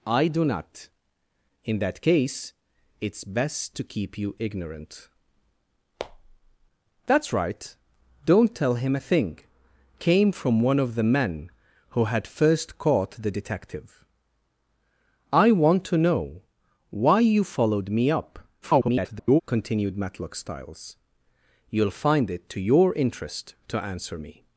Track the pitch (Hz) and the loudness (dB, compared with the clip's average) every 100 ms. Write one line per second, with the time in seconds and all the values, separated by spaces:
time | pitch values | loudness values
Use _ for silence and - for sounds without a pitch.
0 | - 120 165 156 156 90 - - - _ | 0 0 0 0 0 -2 -8 -20 -20 _
1 | _ _ _ _ _ _ - 107 98 - | _ _ _ _ _ _ -6 -4 -4 -2
2 | 160 170 131 - - _ _ _ _ _ | 2 2 0 -6 -16 _ _ _ _ _
3 | 107 - 98 104 147 - - - - 113 | -8 -8 -8 -4 -4 -6 -10 -10 -8 -6
4 | 98 - 101 - 110 98 82 78 78 - | -8 -6 -8 -6 -8 -6 -8 -10 -14 -20
5 | - _ _ _ _ _ _ _ _ _ | -20 _ _ _ _ _ _ _ _ _
6 | - - - - _ _ _ _ _ _ | -10 -10 -20 -20 _ _ _ _ _ _
7 | - 294 - 107 87 - - _ _ _ | 0 0 2 -2 -2 -6 -14 _ _ _
8 | _ _ - 190 233 - 135 120 135 135 | _ _ 4 4 4 0 -2 0 -2 -4
9 | - 175 98 76 _ _ _ _ _ _ | 0 0 0 -8 _ _ _ _ _ _
10 | - 175 208 - 139 113 123 139 131 117 | 2 4 4 2 0 2 4 2 0 0
11 | 110 143 113 78 80 _ _ _ _ 123 | 2 2 0 -4 -12 _ _ _ _ -2
12 | 107 113 - - 156 160 - - 156 120 | 0 -2 -6 2 2 4 -2 -4 0 0
13 | 95 - 107 98 - 104 - - - _ | 0 -6 -6 -6 -6 -10 -8 -14 -14 _
14 | _ _ _ _ _ _ _ _ _ _ | _ _ _ _ _ _ _ _ _ _
15 | _ _ _ 147 220 202 151 185 - 165 | _ _ _ 2 4 6 4 2 0 0
16 | 170 135 71 85 _ _ _ _ _ 101 | 2 0 -4 -12 _ _ _ _ _ 0
17 | 127 202 233 214 190 - 113 104 98 110 | 2 4 4 2 0 0 0 0 -2 0
18 | 127 156 - - _ _ - 156 - 123 | 0 0 -6 -20 _ _ 0 2 2 0
19 | 92 104 - 147 - 117 - 110 101 95 | -2 -4 2 2 2 -4 0 -2 -2 -2
20 | 95 - 85 - - 71 67 - - - | -6 -6 -10 -10 -10 -12 -12 -16 -18 -20
21 | _ _ _ _ _ _ _ 107 101 - | _ _ _ _ _ _ _ 0 0 0
22 | 147 151 101 87 _ 101 95 143 185 - | 2 2 0 -4 _ -6 2 4 4 2
23 | 123 - 73 - - _ - 117 101 90 | -2 -2 -12 -12 -16 _ -8 -6 -6 -8
24 | - 85 73 - _ | -8 -10 -12 -18 _